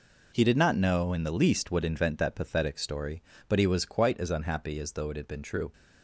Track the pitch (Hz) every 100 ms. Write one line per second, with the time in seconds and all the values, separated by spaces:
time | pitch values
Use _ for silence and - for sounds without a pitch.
0 | _ _ _ - 117 123 170 - 92 90
1 | 87 87 78 87 147 - - 87 80 78
2 | 85 76 73 - 85 82 76 - - 73
3 | 73 80 _ - _ 101 98 90 - -
4 | 120 - 87 80 85 78 78 76 73 -
5 | 76 76 73 73 71 92 78 _ _ _